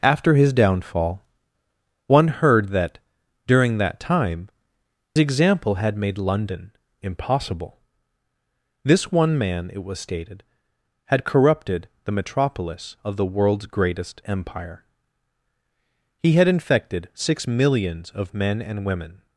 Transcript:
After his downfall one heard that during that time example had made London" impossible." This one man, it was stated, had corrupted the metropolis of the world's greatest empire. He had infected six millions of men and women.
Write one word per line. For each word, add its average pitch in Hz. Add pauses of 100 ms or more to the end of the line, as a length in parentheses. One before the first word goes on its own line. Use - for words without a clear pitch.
After 147
his 139
downfall 92 (840)
one 151
heard 117
that 90 (460)
during 123
that 101
time 98 (680)
example 151
had 104
made 98
London" 95 (300)
impossible." 95 (1040)
This 156
one 160
man, 90
it 95
was 92
stated, 85 (640)
had 131
corrupted 135 (160)
the 107
metropolis 95
of 104
the 101
world's 101
greatest 90
empire. 87 (1400)
He 165
had 175
infected 131
six -
millions 117
of 101
men 101
and 104
women. 87 (140)